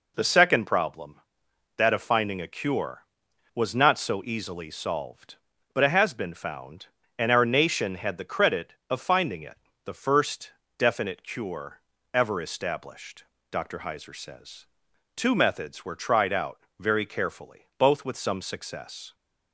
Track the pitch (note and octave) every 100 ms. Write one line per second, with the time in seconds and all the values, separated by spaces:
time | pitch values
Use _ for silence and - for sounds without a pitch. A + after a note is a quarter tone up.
0 | _ - A2 F3+ F3 C3 G2+ F#2+ D#2+ D#2
1 | D2+ - _ _ _ _ _ - A2+ G#2
2 | - A2+ G#2 F#2+ E2 - C#3+ B2 D2 C2
3 | _ _ _ _ _ - A2 A2+ D3 B2
4 | - G2+ A#2+ A2+ G2 F2 D#2+ - G2+ E2
5 | C2 - - - _ _ _ C3 C#3 F3+
6 | G3+ A#2 F2+ E2 E2 C#2+ C2 D#2+ - _
7 | _ - A2+ B2 A#2+ C3 E3 - G#2+ F#2
8 | G#2+ F2+ F#2 - G3 F#2+ E2 _ _ B2+
9 | - F#3 E3+ F2 D2+ - _ _ - -
10 | - C#3+ C#3 - - _ _ _ A#2+ -
11 | G2+ - - - G2+ E2 C#2+ - _ _
12 | _ B2 A2+ F#2+ D#2 - F#2 D#2 C#2 C#2+
13 | - - _ _ _ F2 D#2+ E2+ F2 D#2
14 | - - - B1+ - - _ _ _ _
15 | _ - A#3+ A3 A2 - D2+ - F#2 E2+
16 | - A2+ G2 G2 D2 - _ _ G2 G#2+
17 | G#2 - F2+ - - - _ _ C3+ D3
18 | C3 - - F#2+ - F#2+ - D2+ B1 -
19 | - _ _ _ _